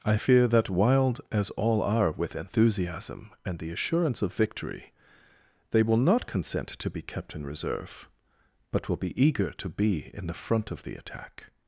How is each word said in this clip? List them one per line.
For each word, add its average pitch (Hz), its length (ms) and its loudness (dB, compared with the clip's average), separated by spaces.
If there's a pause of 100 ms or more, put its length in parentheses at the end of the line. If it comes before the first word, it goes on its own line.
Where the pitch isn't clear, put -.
I 107 140 4
fear 123 320 6
that, 113 220 4
wild 123 500 4 (120)
as 104 200 0
all 110 320 0
are 104 300 2
with 85 220 -4
enthusiasm 90 960 0 (140)
and 87 140 -4
the 82 120 -8
assurance 151 520 0
of 92 100 -2
victory, - 600 -4 (800)
they 110 120 4
will 113 140 4
not 165 280 2
consent 85 440 -2
to - 200 -6
be 82 120 -6
kept - 340 -10
in 76 100 -8
reserve, 69 640 -6 (640)
but - 160 -2
will 90 100 0
be 92 240 -2
eager 131 300 2
to - 180 -8
be 95 440 0
in 87 140 -6
the 82 60 -4
front - 380 -2
of - 120 -8
the 50 120 -8
attack. - 560 -14 (160)